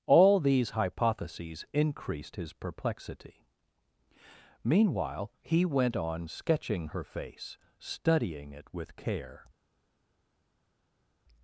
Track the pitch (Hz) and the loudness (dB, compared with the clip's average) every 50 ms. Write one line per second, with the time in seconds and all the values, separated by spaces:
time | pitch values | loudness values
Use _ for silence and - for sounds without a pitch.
0 | _ - 139 165 185 196 202 190 143 139 139 131 123 - - 117 101 92 _ - | _ 8 8 10 10 8 8 6 4 4 4 4 2 2 0 0 0 0 _ 0
1 | 120 113 110 - 95 85 - - 87 82 80 - - _ - 147 156 156 143 - | 0 0 2 0 -6 -8 -8 -10 -10 -10 -10 -12 -12 _ -2 0 0 0 -2 -6
2 | - - 87 73 69 - - 101 87 76 - _ - 90 - - - 120 110 - | -6 -6 -6 -6 -8 -10 -8 -8 -8 -8 -8 _ -8 -8 -8 -4 -4 -4 -4 -4
3 | - - 80 _ - - _ _ _ _ _ _ _ _ _ _ _ _ _ _ | -10 -14 -12 _ -16 -20 _ _ _ _ _ _ _ _ _ _ _ _ _ _
4 | _ _ _ _ - - - - - - _ _ _ 135 151 196 226 190 123 98 | _ _ _ _ -20 -20 -20 -20 -20 -20 _ _ _ 2 4 4 4 2 2 -2
5 | 80 67 69 82 101 - _ _ _ - 160 170 180 175 143 135 127 123 - 104 | -4 -4 -4 -6 -8 -8 _ _ _ 0 2 2 2 2 2 0 0 2 0 -2
6 | 82 82 82 85 85 82 - - - - 160 - - - 110 90 80 76 - 90 | -2 -2 -4 -4 -6 -8 -10 -8 -2 -2 -2 -2 0 -4 -4 -4 -4 -6 -8 -8
7 | 78 - - - 71 64 - - - - - _ _ _ _ _ - - - - | -8 -8 -8 -8 -8 -8 -12 -16 -18 -18 -18 _ _ _ _ _ -14 -14 -14 -4
8 | _ 160 165 156 123 92 78 71 73 71 71 71 - - - 87 82 - - - | _ 2 2 2 0 -2 -6 -8 -10 -12 -14 -16 -16 -10 -8 -8 -8 -8 -12 -8
9 | - 117 104 82 65 64 65 - - - _ _ _ _ _ _ _ _ _ _ | -6 -4 -4 -4 -6 -10 -16 -20 -20 -20 _ _ _ _ _ _ _ _ _ _
10 | _ _ _ _ _ _ _ _ _ _ _ _ _ _ _ _ _ _ _ _ | _ _ _ _ _ _ _ _ _ _ _ _ _ _ _ _ _ _ _ _
11 | _ _ _ _ _ _ _ _ | _ _ _ _ _ _ _ _